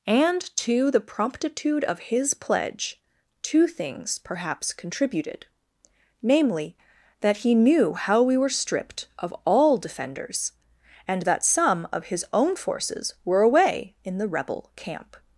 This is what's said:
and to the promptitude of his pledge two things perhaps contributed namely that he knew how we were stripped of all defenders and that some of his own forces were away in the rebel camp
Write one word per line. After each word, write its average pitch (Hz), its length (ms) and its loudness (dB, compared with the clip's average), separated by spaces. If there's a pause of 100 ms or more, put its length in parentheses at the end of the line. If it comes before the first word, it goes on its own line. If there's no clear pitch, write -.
and 320 340 2 (160)
to 254 340 2
the 262 80 4
promptitude 294 840 -4
of - 160 -4
his 269 340 -2
pledge - 680 -4 (400)
two 330 260 2
things - 520 -8
perhaps - 540 -8
contributed - 720 -4 (760)
namely 220 540 2 (460)
that 208 160 2
he 240 180 2
knew 226 380 6
how 214 280 2
we 254 160 4
were 262 120 0
stripped - 580 -6 (120)
of - 140 -8 (120)
all 262 320 4
defenders - 760 -8 (540)
and 185 160 -2
that 175 200 0
some 214 480 2
of 165 140 -6
his - 280 -6
own 302 220 4
forces - 600 -6 (100)
were 185 160 4
away 240 600 4
in 185 140 -6
the 208 100 -2
rebel - 480 -6
camp - 420 -14 (200)